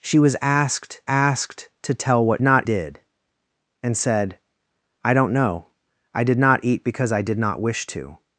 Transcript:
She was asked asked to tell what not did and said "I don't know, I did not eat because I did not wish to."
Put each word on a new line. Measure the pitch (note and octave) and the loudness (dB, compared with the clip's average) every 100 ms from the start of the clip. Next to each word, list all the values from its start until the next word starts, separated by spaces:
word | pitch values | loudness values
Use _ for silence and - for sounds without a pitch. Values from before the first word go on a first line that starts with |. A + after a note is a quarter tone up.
She | - D3+ | 2 4
was | D3 B2 | 4 2
asked | C#3 C#3+ C#3+ - - - - | 0 0 0 -4 -10 -14 -2
asked | C3+ C#3+ C3 - - - _ | 0 2 0 -8 -14 -20 _
to | - | -8
tell | C3 - A#2+ | -4 0 2
what | A2+ A2 | 2 2
not | C3+ C3 | 4 4
did | - G#2 D2+ - _ _ _ _ _ _ _ _ | 2 -4 -6 -14 _ _ _ _ _ _ _ _
and | A#2+ A2+ | -6 -2
said | B2 G#2+ G2 - _ _ _ _ _ _ | 0 0 -2 -8 _ _ _ _ _ _
"I | A#2 | 0
don't | B2+ A#2+ | 2 2
know, | C3 B2 E2+ - _ _ _ _ | 0 0 -2 -10 _ _ _ _
I | - | -4
did | A#2+ B2 | 0 2
not | C3+ C3 | 4 4
eat | A#2+ A2 | 0 -2
because | B2+ A2+ A#2+ | -4 -4 -2
I | G#2+ | -2
did | G2+ G#2+ | -2 -2
not | G#2+ C#2+ | -2 -2
wish | A2+ A2+ - | -4 -6 -10
to." | - C2+ D#2+ _ | -12 -12 -18 _